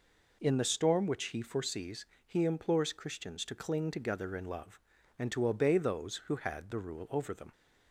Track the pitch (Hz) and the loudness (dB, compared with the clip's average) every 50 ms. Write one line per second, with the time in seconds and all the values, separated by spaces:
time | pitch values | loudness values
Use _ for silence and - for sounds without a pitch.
0 | _ _ _ _ _ _ _ _ - 147 135 131 120 - - - 156 160 165 180 | _ _ _ _ _ _ _ _ 2 4 4 4 4 2 2 4 6 6 6 6
1 | 202 180 131 - - - - 117 113 - - 135 131 - - 110 87 85 107 - | 4 2 0 -2 -4 -4 -4 -6 -6 -2 -2 -2 -2 -2 -4 -6 -6 -6 -8 -10
2 | - _ _ _ _ _ - 175 170 160 165 160 - - 170 160 151 - - - | -12 _ _ _ _ _ 2 2 4 4 2 0 2 4 4 4 4 0 -4 -6
3 | - 156 - - - - - - - - - - - - 160 156 156 156 - 156 | -8 -8 -8 -8 -10 -10 -8 -8 -8 -8 -8 -8 -4 -2 0 0 0 -2 -2 -2
4 | 117 117 104 95 95 92 95 90 92 90 87 85 78 - - - _ _ _ _ | -2 -2 -2 0 -2 -4 -4 -4 -4 -4 -6 -6 -8 -12 -20 -20 _ _ _ _
5 | _ _ _ - 123 120 - 123 120 117 110 107 139 143 165 185 156 123 92 80 | _ _ _ -4 -4 -2 0 2 2 2 4 4 4 6 6 4 4 2 0 0
6 | 76 95 - - - - 151 - - 85 76 78 85 98 113 110 95 90 80 78 | -4 -6 -8 -10 -4 -4 -4 -2 -2 -6 -6 -6 -8 -6 -6 -4 -4 -6 -8 -8
7 | 92 - - 147 139 - 95 - 76 - _ _ _ _ _ _ _ _ | -8 -4 -4 -4 -2 -4 -8 -8 -10 -18 _ _ _ _ _ _ _ _